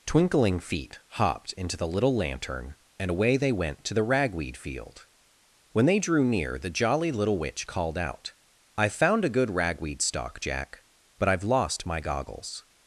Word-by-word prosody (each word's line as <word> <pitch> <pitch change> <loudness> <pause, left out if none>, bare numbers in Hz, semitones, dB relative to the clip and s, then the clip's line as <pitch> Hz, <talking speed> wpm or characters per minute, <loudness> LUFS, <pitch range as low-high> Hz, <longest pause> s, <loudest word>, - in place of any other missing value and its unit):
Twinkling 150 - +4
Feet 85 -5 -7
hopped - - -1
into 95 -1 -5
the 85 - -3
little 125 +10 +2
lantern, 65 - -4 0.2
and 95 -2 -2
away 110 +9 +4
they 135 -1 +2
went 85 - -3
to - - -3
the 110 - +3
ragweed 110 - 0
field. - - -12 0.7
When 110 - +5
they 195 +4 +5
drew 165 -7 +3
near 85 - 0
the 90 - -6
Jolly 145 - +2
Little 105 -3 +1
Witch - - -5
called 80 -2 -4
out, - - -5 0.4
"I've 105 -1 +3
found 215 - +4
a - - +1
good 130 0 +2
ragweed 85 -5 -1
stalk, - - -2
Jack, 65 0 -5 0.3
but 100 - +1
I've 95 0 +3
lost 125 -4 +1
my 80 -1 -2
goggles. 70 -3 -7
100 Hz, 175 wpm, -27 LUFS, 80-130 Hz, 0.7 s, When